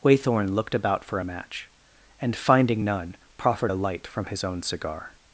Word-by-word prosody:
Waythorn 125 -8 +5
looked 110 +1 -1
about - - +1
for 100 - -4
a 90 - -4
match, 90 -1 -9 0.5
and 120 -3 -1
finding 125 -5 +5
none, 95 -4 -3 0.2
proffered - - +1
a 95 - 0
light 95 -2 -3
from - - -5
his 100 -1 -5
own 90 -2 -4
cigar. - - -6
100 Hz, 180 wpm, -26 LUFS, 95-120 Hz, 0.5 s, Waythorn